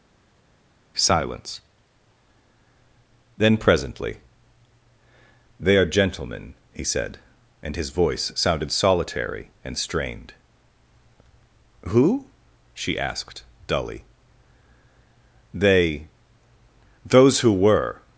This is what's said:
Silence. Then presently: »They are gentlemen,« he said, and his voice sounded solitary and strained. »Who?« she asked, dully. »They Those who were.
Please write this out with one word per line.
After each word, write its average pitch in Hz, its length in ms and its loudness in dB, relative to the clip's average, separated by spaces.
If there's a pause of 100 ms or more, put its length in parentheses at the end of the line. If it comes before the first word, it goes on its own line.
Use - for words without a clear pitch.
(960)
Silence. 69 600 -4 (1800)
Then 107 220 2
presently: 65 640 0 (1400)
»They 92 160 2
are 95 80 4
gentlemen,« 69 720 -2 (180)
he - 140 -12
said, 52 320 -6 (440)
and 76 140 -8
his 73 140 -6
voice 71 460 -2
sounded 78 360 -2
solitary 80 760 -2 (140)
and 64 120 -10
strained. 62 580 -8 (1500)
»Who?« 160 380 2 (480)
she - 260 -6
asked, - 420 -8 (240)
dully. 60 380 -6 (1500)
»They 87 580 2 (960)
Those 127 360 6
who 117 120 4
were. 92 500 2 (160)